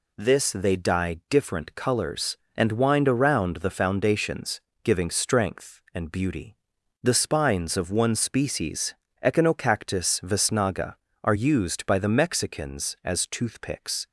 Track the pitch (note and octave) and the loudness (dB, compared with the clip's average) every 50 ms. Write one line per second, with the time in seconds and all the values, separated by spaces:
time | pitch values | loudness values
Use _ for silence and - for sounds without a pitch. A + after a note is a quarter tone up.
0 | _ _ _ - G2+ A#2+ C3+ C#3 - - - G2 F#2 G2+ F#2+ F#2 F2 G#2+ F2+ F2 | _ _ _ -2 2 4 4 4 4 -2 -2 0 2 2 2 2 2 2 2 2
1 | F2 E2+ E2+ E2 _ _ C#3 C#3+ - - G2 E2 D2 - _ - - C3+ B2+ A2+ | 2 -2 -4 -8 _ _ 2 2 2 2 -6 -6 -6 -8 _ -4 -2 0 0 0
2 | F2 C#2+ - - - - - _ _ _ _ - A2 A2 A2 A2+ C3 C#3 C#3+ D3 | -2 -4 -4 -6 -6 -6 -6 _ _ _ _ -6 -6 -4 -2 0 2 2 2 4
3 | C#3+ C3+ B2 A#2 C3+ D3 D3 A#2 F#2+ F2+ E2+ - - F#2 - - G2 F#2 G2 G2 | 4 2 2 4 4 4 4 2 2 0 -2 -2 -4 -4 -2 0 0 0 0 2
4 | G2 G#2+ G#2 G2+ - - D2 - - - - - _ _ _ _ _ A#2+ G#2 F2 | 2 2 2 0 -2 -6 -6 -8 -8 -10 -10 -12 _ _ _ _ _ 0 0 2
5 | F2 E2 - - - - - B2 G#2+ E2 - - - - - _ _ _ _ F2+ | 0 -2 -2 -4 -2 0 2 2 2 0 -4 -10 -20 -20 -20 _ _ _ _ -8
6 | E2 D#2 E2 F#2+ F#2+ F#2 D#2 D2 - A2+ _ _ _ _ _ _ _ _ _ _ | -8 -6 -4 -4 -4 -4 -4 -6 -12 -14 _ _ _ _ _ _ _ _ _ _
7 | - A#2+ A#2+ - - _ D3+ D#3 D3+ C#3 G#2 F2+ E2+ D#2+ - G2 F2 F2 G2+ A2 | 0 2 2 2 0 _ 0 2 4 2 2 2 0 -2 -2 -2 -2 0 2 2
8 | A#2 A#2 A2 - - - - C3 C#3+ C3+ - - E2+ D2 - - - - - _ | 2 2 2 0 -2 -2 0 -2 0 0 -2 -4 -4 -4 -4 -4 -6 -6 -8 _
9 | _ _ _ _ - C3 - E3+ E3 E3 D#3 - - B2+ G#2+ - - - - F#2 | _ _ _ _ 0 2 2 4 2 2 2 2 2 0 0 0 0 -4 -4 -2
10 | E2+ - - - - F#2 G2+ F#2+ - - A2 G#2+ G2+ G2 F2+ E2+ - - - _ | 0 -2 -2 -2 -2 -2 0 0 0 0 2 2 2 0 0 -2 -6 -6 -8 _
11 | _ _ _ _ - A2 G#2+ G2+ A#2 D3 D#3 B2 F#2 E2 - - - - G2+ F#2+ | _ _ _ _ 0 0 2 2 2 2 2 2 2 0 -4 -6 0 0 2 2
12 | G2 G#2 A2 C3 D#3+ E3+ - - - - - - D#2 C#2 C2+ C#2+ - - - _ | 4 2 4 2 2 2 0 -4 -4 -4 -6 -8 -8 -8 -8 -8 -8 -8 -8 _
13 | _ D#2 F#2 F2 - _ - - A#2+ A2+ - - - - D2+ - _ - - - | _ -4 -2 -2 -2 _ -4 -6 -6 -6 -6 -10 -10 -10 -10 -8 _ -8 -6 -6
14 | - _ | -6 _